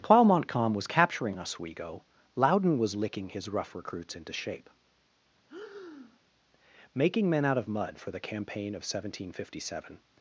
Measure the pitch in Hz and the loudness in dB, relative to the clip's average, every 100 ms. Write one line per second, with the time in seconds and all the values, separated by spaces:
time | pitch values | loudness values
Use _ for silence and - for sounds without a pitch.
0 | - 220 220 175 - 127 113 104 - - | 8 8 10 6 2 0 2 0 0 4
1 | 170 - 117 90 87 - 85 82 82 90 | 4 2 -4 -4 -8 -8 -10 -8 -10 -10
2 | _ _ _ - 135 190 185 139 110 101 | _ _ _ 2 4 6 4 4 2 0
3 | 104 - 95 104 98 101 - 90 - 90 | -4 -4 -8 -8 -4 -4 -4 -10 -8 -10
4 | 85 87 78 - - 92 - _ _ _ | -10 -12 -10 -8 -6 -8 -14 _ _ _
5 | _ _ _ _ _ 330 427 403 370 285 | _ _ _ _ _ -18 -16 -16 -16 -16
6 | 233 226 _ _ _ _ _ - - 127 | -20 _ _ _ _ _ _ -20 -10 0
7 | 160 226 196 156 143 131 107 107 90 - | 2 2 2 4 4 2 0 -4 -4 -6
8 | - 90 - 107 101 107 104 101 - 104 | -10 -10 -8 -8 -6 -6 -6 -6 -6 -6
9 | 101 - 92 87 98 85 - 80 - 92 | -8 -10 -10 -10 -10 -10 -8 -10 -10 -20
10 | _ _ | _ _